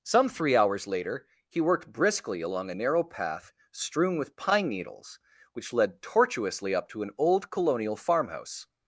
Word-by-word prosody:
Some 245 +4 +5
three 160 - +1
hours 100 -2 +4
later 90 -2 -4 0.2
he 165 - -2
worked 175 +2 +1
briskly 205 - +1
along 95 +2 -4
a - - -7
narrow 160 - +1
path 165 - -7 0.2
strewn 185 - 0
with 140 - -5
pine 200 -1 +2
needles, 90 -3 -9 0.3
which - - -10
led - - +1
tortuously 95 -1 +1
up - - -2
to 110 -4 -7
an 100 - -6
old 185 +4 +3
colonial 110 -10 0
farmhouse. - - -2
150 Hz, 160 wpm, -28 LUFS, -, 0.3 s, Some